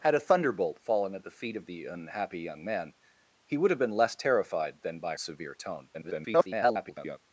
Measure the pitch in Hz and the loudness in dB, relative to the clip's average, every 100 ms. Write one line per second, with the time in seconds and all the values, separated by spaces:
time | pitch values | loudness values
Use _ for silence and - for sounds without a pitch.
0 | 156 147 - 185 147 104 85 - - 107 | 6 4 6 4 4 2 -2 -2 0 2
1 | 98 95 98 - 120 107 85 85 67 87 | 2 -4 -12 -10 -8 -8 -8 -10 -8 -10
2 | 80 107 98 90 82 76 90 104 82 _ | -8 -6 -6 -6 -8 -8 -4 -4 -6 _
3 | _ _ _ _ _ 147 190 147 123 107 | _ _ _ _ _ 2 2 4 2 4
4 | 117 - 139 120 92 87 76 - 87 82 | 2 2 2 2 2 -2 -2 -4 -8 -6
5 | 82 76 - 76 76 71 98 78 69 80 | -6 -6 -8 -10 -12 -10 -10 -10 -10 -12
6 | 78 82 78 139 - 110 92 104 90 80 | -6 -6 2 4 4 2 2 2 -6 -12
7 | 73 71 _ | -12 -12 _